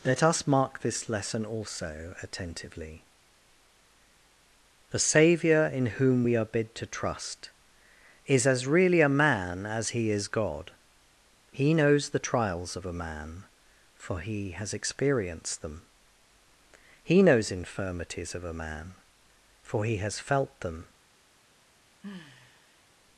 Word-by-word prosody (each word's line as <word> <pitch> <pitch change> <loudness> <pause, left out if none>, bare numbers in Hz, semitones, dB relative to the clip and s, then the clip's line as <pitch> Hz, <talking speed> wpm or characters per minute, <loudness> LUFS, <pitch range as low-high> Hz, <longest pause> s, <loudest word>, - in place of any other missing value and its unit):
Let 130 +3 +1
us 160 0 +4
mark 135 -2 +2
this 120 -1 -3
lesson 110 +1 -4
also 95 -6 -9
attentively. 85 -4 -12 1.8
The - - -4
Saviour 155 0 +6
in 130 -2 -2
whom 125 +3 +2
we 120 0 +3
are 110 - +1
bid 110 +1 -5
to - - -8
trust, - - -7 0.7
is 135 -3 +3
as 130 -1 +3
really 175 +3 +5
a 150 - +7
man 110 -11 +2
as 110 0 -3
He 115 -3 -1
is 100 -1 -2
God. 105 -1 -4 0.8
He 145 +4 +2
knows 145 -2 +4
the 140 -2 -2
trials 95 -11 -2
of 90 +1 -10
a 90 - -7
man, 80 +1 -11 0.5
for - - -8
He 100 -2 -7
has 95 +4 -7
experienced 105 -5 -2
them. 75 +3 -12 1.2
He 175 +4 +5
knows 125 - +6
infirmities 90 -1 -8
of 90 - -12
a 85 -2 -9
man, 80 +2 -11 0.7
for 105 - -4
He 115 0 -1
has 105 0 -5
felt 135 -1 -2
them. 85 -1 -10
110 Hz, 125 wpm, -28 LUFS, 90-135 Hz, 1.8 s, a